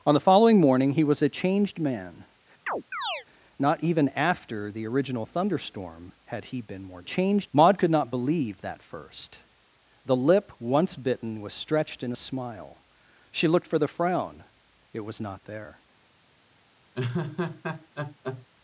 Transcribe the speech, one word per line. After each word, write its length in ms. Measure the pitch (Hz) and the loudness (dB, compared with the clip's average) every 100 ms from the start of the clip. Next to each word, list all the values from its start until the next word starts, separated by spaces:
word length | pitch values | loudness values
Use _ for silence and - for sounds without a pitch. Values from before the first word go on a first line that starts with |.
On 120 | - | 4
the 40 | 147 | 4
following 400 | - 190 226 214 | 6 8 8 8
morning 340 | 147 127 135 | 6 6 2
he 100 | 143 | 2
was 180 | 147 143 | 2 2
a 80 | 147 | 0
changed 480 | - 185 196 202 - | 0 -2 0 -2 -2
man. 480 | 147 113 90 82 101 _ _ _ - - - - 831 622 - _ _ - | -4 -4 -10 -16 -20 _ _ _ -8 -8 -8 -8 -6 -8 -12 _ _ -2
Not 260 | 143 160 | 0 2
even 240 | 165 165 139 | 0 2 2
after 640 | 135 156 180 - 110 104 | 2 0 -2 -6 -10 -8
the 140 | 107 110 | -8 -2
original 400 | 131 131 123 110 | -2 -2 -6 -4
thunderstorm 880 | 170 202 160 - 110 90 82 90 _ - | -4 -2 -2 -6 -10 -12 -14 -18 _ -12
had 200 | 113 - | -12 -8
he 160 | 127 | -12
been 200 | 110 95 | -10 -14
more 200 | 95 90 | -12 -14
changed. 480 | - - 190 202 - | -6 -2 2 0 2
Maud 260 | 139 165 196 | 6 6 6
could 140 | 175 | 2
not 180 | 156 123 | 2 0
believe 520 | 127 127 170 117 95 | -4 -2 -2 -2 -6
that 200 | 95 82 | -10 -12
first. 600 | - 80 69 - - - _ _ _ _ _ _ | -14 -16 -16 -18 -18 -20 _ _ _ _ _ _
The 120 | - 127 | 0 2
lip, 360 | 135 196 - - | 6 4 4 -10
once 380 | 117 139 180 - | 0 2 2 -2
bitten, 440 | 127 120 113 107 | -4 -4 -4 -8
was 140 | 104 | -10
stretched 480 | - - 151 151 - | -10 -2 -2 -2 -6
in 100 | 123 | -6
a 60 | |
smile. 680 | 123 - 131 123 104 69 - _ _ _ _ _ | -6 -6 -6 -8 -12 -16 -18 _ _ _ _ _
She 160 | - 165 | 0 2
looked 200 | 170 - | 2 2
for 120 | 160 | 0
the 80 | 147 | 0
frown. 580 | - 175 170 90 76 - _ _ _ _ | 0 -2 0 -4 -12 -20 _ _ _ _
It 80 | 117 | -10
was 200 | 104 98 | -10 -8
not 240 | 104 95 | -10 -10
there. 360 | - 107 104 - _ _ _ _ _ _ _ _ _ _ _ 127 123 175 151 - 165 - 160 160 - - 143 - 127 123 - _ | -12 -14 -14 -20 _ _ _ _ _ _ _ _ _ _ _ -6 -4 -4 -6 -6 -8 -8 -10 -12 -14 -12 -12 -10 -10 -10 -16 _